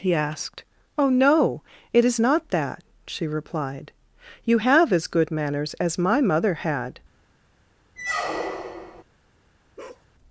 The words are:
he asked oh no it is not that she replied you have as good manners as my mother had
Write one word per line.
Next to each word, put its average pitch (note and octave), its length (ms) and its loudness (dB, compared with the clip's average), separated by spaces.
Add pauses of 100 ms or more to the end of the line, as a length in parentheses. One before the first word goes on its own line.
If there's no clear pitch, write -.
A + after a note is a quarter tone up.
he F#3 120 2
asked D3+ 480 -6 (340)
oh C#4 120 2
no B3+ 520 4 (320)
it A#3 120 6
is A#3+ 160 0
not C#4 300 2
that C#3+ 340 -4 (200)
she - 220 -6
replied D3 640 -6 (540)
you A3+ 140 4
have B3+ 360 4
as E3+ 140 0
good E3 240 2
manners D3+ 480 -4
as F3 180 -2
my F#3+ 240 2
mother F#3 320 2
had C#3 460 -4 (3250)